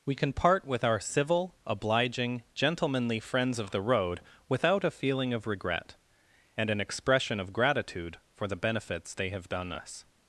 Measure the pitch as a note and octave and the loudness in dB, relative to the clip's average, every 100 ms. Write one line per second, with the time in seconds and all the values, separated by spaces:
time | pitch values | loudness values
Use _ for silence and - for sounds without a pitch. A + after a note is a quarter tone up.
0 | - C3 C#3+ - E3+ F#3+ C#3 A#2+ A#2+ A2 | -4 -2 -2 4 4 4 2 0 2 2
1 | - D3 C#3+ F3 F3+ - - G#2 G#2+ A2+ | 2 0 2 2 0 -10 -6 -4 2 2
2 | B2 A#2+ A#2+ B2 - - C#3+ E3 D#3 C3 | 2 0 -2 -4 -8 0 0 2 0 0
3 | A#2+ A2+ - B2+ B2+ A#2+ G2+ G2+ G#2 A#2+ | 0 -2 0 0 0 -2 -2 -2 2 2
4 | F2+ F2 - - _ D#3+ E3 G3 F3 - | 2 -4 -10 -20 _ 0 2 2 0 -2
5 | C3+ C3+ B2+ A#2+ A2 G2 F2+ E2+ - - | -2 0 0 -2 -2 -4 -2 -4 -6 -20
6 | _ _ _ _ _ - A2 G#2 G2 - | _ _ _ _ _ -4 0 0 -2 -4
7 | - C3 - G#2+ F#2 F#2+ B2+ C3+ - F#2+ | 2 2 2 -4 -4 0 2 2 -4 -8
8 | E2+ - _ - G2+ F#2 A2 A2+ - E2+ | -10 -12 _ -8 -6 -2 -2 -2 -4 -8
9 | - - F#2+ G2 F2+ F#2 F2+ D#2+ - - | -8 -6 -4 -4 -6 -6 -6 -8 -10 -18
10 | - _ | -18 _